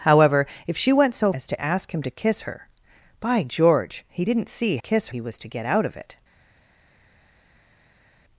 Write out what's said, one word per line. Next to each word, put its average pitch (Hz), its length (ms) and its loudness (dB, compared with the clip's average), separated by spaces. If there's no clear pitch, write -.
However, 151 460 6
if 165 100 -4
she - 160 2
went 269 220 4
so 202 180 0
as 151 160 -6
to - 140 -6
ask 165 340 -4
him 160 80 -4
to 131 80 -6
kiss - 320 -2
her, - 240 -12
by 226 240 -2
George! 135 680 2
he 175 140 -4
didn't 233 240 -2
see 202 300 -4
kiss 214 320 -2
he 123 140 -8
was 117 160 -10
to 117 100 -12
get 113 160 -10
out 165 220 0
of - 100 -10
it! - 220 -18